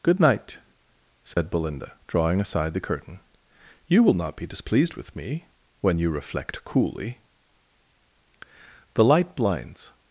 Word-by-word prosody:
"Good 175 +3 +4
night!" 150 - +4 0.7
said 85 0 -2
Belinda, 80 -5 -4
drawing 85 +3 +2
aside 80 -5 -1
the - - -3
curtain, - - -6 0.7
"You 185 +7 +7
will 235 - +7
not 85 - -3
be - - -8
displeased - - +1
with - - -14
me, 155 +5 -7 0.3
when 95 -4 +3
you 85 0 +1
reflect 75 -2 -6
coolly." 115 +2 -1 1.7
"The 110 - +6
light 165 +7 +5
blinds 100 - -3
100 Hz, 130 wpm, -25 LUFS, -, 1.7 s, You